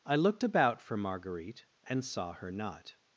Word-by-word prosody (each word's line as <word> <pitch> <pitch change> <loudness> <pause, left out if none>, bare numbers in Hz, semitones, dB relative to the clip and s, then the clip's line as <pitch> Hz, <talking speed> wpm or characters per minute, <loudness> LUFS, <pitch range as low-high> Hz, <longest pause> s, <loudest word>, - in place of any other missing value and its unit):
I 140 - +3
looked 200 +9 +4
about 120 - +5
for 115 - -5
Marguerite 95 -4 -6 0.2
and 130 0 -1
saw 105 -9 -4
her 90 +1 -10
not. 100 -4 -8
105 Hz, 170 wpm, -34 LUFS, 95-130 Hz, 0.2 s, about